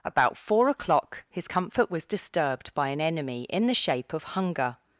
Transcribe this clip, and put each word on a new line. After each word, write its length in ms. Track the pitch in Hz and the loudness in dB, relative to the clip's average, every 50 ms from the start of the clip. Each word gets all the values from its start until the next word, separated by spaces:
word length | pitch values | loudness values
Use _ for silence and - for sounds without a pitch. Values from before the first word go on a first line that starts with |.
| _ | _
About 320 | - - 143 127 120 - | 0 2 4 4 4 2
four 340 | - - - 214 220 247 277 | -2 -2 0 2 4 4 2
o'clock 540 | 277 - - - 160 143 - _ - - - _ | 2 0 2 2 2 2 2 _ -16 -18 -18 _
his 180 | - 180 - | -10 -10 -10
comfort 460 | - - 185 180 - - - 240 - | -2 -2 -2 -2 0 0 0 0 0
was 140 | 175 160 - | 0 -6 -4
disturbed 680 | - 208 196 - - - 175 151 139 131 - - - _ | -4 -4 -4 -4 -2 0 0 0 0 -2 -4 -6 -6 _
by 140 | 151 143 139 | -2 -2 -2
an 120 | 139 147 | -2 0
enemy 440 | 156 160 165 160 143 131 123 120 123 - | 0 0 0 -2 -4 -4 -6 -6 -6 -4
in 180 | - 190 226 | 0 2 2
the 80 | 240 | 2
shape 420 | 254 - - - 139 127 123 - - | 2 2 2 0 0 -2 -2 -4 -8
of 100 | 160 - | -8 -6
hunger. 540 | - - 190 190 180 170 - 131 123 120 _ _ _ _ | -4 -4 -2 -2 0 0 0 -2 -2 -2 _ _ _ _